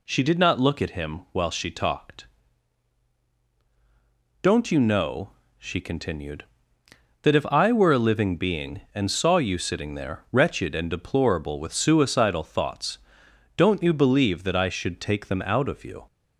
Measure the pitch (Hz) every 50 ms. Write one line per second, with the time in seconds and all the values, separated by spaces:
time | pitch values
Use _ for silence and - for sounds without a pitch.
0 | _ - - - 131 143 175 170 180 170 139 - 127 139 143 - 92 82 - 90
1 | 82 78 78 92 - _ _ 92 87 82 - - - 87 - - 98 85 76 -
2 | - - - - - - _ _ _ _ _ _ _ _ _ _ _ _ _ _
3 | _ _ _ _ _ _ _ _ _ _ _ _ _ _ _ _ _ _ _ _
4 | _ _ _ _ _ _ _ _ - 180 214 240 226 - 185 147 123 107 104 98
5 | 82 67 65 78 98 - _ _ _ _ _ _ - - - 92 - - 85 78
6 | - - 80 76 71 71 73 - - _ _ _ _ _ _ _ _ _ - _
7 | _ _ _ _ - 151 147 147 143 - 143 147 180 220 247 220 196 170 143 123
8 | 113 110 107 104 107 95 90 78 90 92 87 76 71 67 71 - - _ _ 101
9 | 101 95 - - - 165 180 185 135 101 90 85 - - 92 73 73 76 73 71
10 | 67 65 - - _ _ - 123 151 170 - - 95 80 73 80 85 85 87 85
11 | - - - 135 135 117 92 82 73 71 73 71 76 80 - - - 156 160 160
12 | 139 123 - 131 113 104 90 80 82 - - - 80 65 - _ - - - _
13 | _ _ _ _ _ _ _ _ _ _ _ - 165 214 208 - 175 170 165 143
14 | 147 127 127 143 139 104 87 82 95 98 87 92 92 92 - - - 98 85 -
15 | - - 104 104 - - 98 92 - 95 104 127 143 113 73 - - - 95 85
16 | - _ _ _ _ _ _